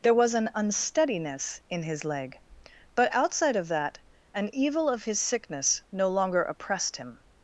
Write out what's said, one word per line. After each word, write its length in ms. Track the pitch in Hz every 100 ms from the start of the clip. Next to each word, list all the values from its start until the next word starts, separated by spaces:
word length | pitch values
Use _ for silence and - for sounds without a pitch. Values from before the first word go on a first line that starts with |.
There 120 | 233
was 180 | 233 240
an 160 | 233 220
unsteadiness 1040 | 214 208 202 - - 311 185 156 135 - - _
in 120 | 175
his 240 | 160 151 151
leg, 320 | 143 131 - - - - - - -
but 180 | 247
outside 440 | 240 330 - 311 220
of 100 | 165
that 300 | 160 147 - - _ _
an 160 | 208 208
evil 340 | 269 285 302 311
of 160 | 240
his 160 | 226 208
sickness 640 | - 240 - 143 139 - _
no 160 | 190 190
longer 340 | 190 190 180
oppressed 540 | - - - 190 - -
him. 240 | 123 117 _ _